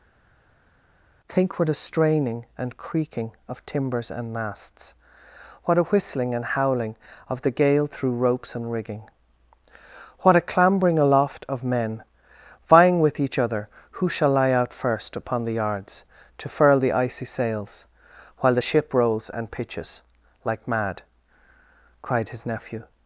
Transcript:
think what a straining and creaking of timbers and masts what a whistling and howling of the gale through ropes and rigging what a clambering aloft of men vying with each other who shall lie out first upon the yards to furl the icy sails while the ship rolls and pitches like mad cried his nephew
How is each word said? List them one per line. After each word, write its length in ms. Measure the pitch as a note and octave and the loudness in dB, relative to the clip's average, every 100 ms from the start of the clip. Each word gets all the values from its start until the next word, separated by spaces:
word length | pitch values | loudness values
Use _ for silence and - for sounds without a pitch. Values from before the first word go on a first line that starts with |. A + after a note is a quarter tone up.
| _ _ _ _ _ _ _ _ _ _ _ _ _ | _ _ _ _ _ _ _ _ _ _ _ _ _
think 300 | - F#3 - | 0 0 0
what 100 | D#3 | -2
a 60 | |
straining 720 | D3 - - D#3 D#3 C3 A#2 A#2+ - | 0 -2 2 2 2 0 -4 -10 -10
and 200 | B2+ - | -10 -10
creaking 540 | - D#3+ D#3 - A2+ _ - | -6 -4 -4 -6 -8 _ -14
of 160 | B2+ | -12
timbers 460 | - D3 C3+ B2 A2+ | -6 -4 -2 -4 -4
and 220 | F#2+ A#2 | -6 -8
masts 600 | A2+ G#2+ - - - - - _ - - - - - | -6 -6 -8 -12 -10 -12 -14 _ -20 -20 -20 -20 -8
what 160 | - E3+ | 0 0
a 60 | |
whistling 500 | E3 G3+ - C3+ B2 | 2 2 2 0 -2
and 100 | A#2+ | -4
howling 500 | A#2+ C#3 C3+ B2+ A2 A2+ - - - | -4 -2 0 0 -2 -8 -20 -20 -10
of 140 | C3 | -2
the 80 | C3+ | -2
gale 360 | B2 C#3+ C#3+ D3 | 2 4 4 0
through 300 | - C3 A#2+ | -2 -2 2
ropes 380 | B2 B2+ - A#2+ | 0 0 -4 -8
and 120 | A#2 | -4
rigging 400 | A#2 A2+ G#2+ G#2 _ _ _ _ _ _ - - - - _ | -6 -6 -10 -12 _ _ _ _ _ _ -20 -20 -20 -20 _
what 120 | - | 4
a 60 | F3 | 4
clambering 580 | - - F3+ G3 F3+ D#3+ | 2 2 2 4 2 4
aloft 480 | C#3+ C#3 C#3 - - | 4 4 2 -6 -10
of 160 | C3 | -6
men 420 | B2 B2 A2 A2 - _ _ - - - - | -2 -2 -2 -6 -14 _ _ -20 -20 -20 6
vying 320 | D#3+ F3+ F3 | 8 8 6
with 200 | D#3 - | 2 2
each 160 | C#3 - | -2 0
other 320 | A#2 G#2+ G#2 - _ - | 0 -2 -6 -20 _ -4
who 80 | F3+ | -2
shall 220 | - D3 | 2 2
lie 220 | C3+ C3 | 4 4
out 200 | B2+ B2 | 2 0
first 420 | - B2+ A2 - | -2 -2 -2 -4
upon 300 | G#2+ - B2 | -6 -4 -4
the 80 | A#2 | -2
yards 520 | A2+ G#2+ G2+ F#2+ - _ - - - | -2 -2 -4 -8 -14 _ -20 -20 -14
to 120 | - | -12
furl 300 | - D3 C3+ | 4 6 6
the 140 | B2+ | 4
icy 320 | F#2+ B2+ - | 2 0 -4
sails 640 | B2+ - A#2 A2 G2+ - - _ _ - - _ | -4 -2 -2 -4 -8 -14 -16 _ _ -20 -20 _
while 180 | C3 | 2
the 80 | B2 | 2
ship 320 | B2 D#3 D3+ | 2 0 2
rolls 380 | C3 A#2+ A2 - | 2 2 0 -4
and 200 | F#2+ A2+ | -8 -8
pitches 520 | - A#2 - - - _ _ _ _ | -8 -8 -6 -6 -8 _ _ _ _
like 240 | A#2 A2 - | -6 -6 -4
mad 320 | A2+ G2+ F2+ _ _ _ _ _ _ _ _ _ _ | -2 -2 -6 _ _ _ _ _ _ _ _ _ _
cried 260 | - B2 G#2+ | -4 -2 -2
his 160 | A2+ | -8
nephew 400 | A#2+ A2 - A2 - _ | -8 -8 -10 -14 -14 _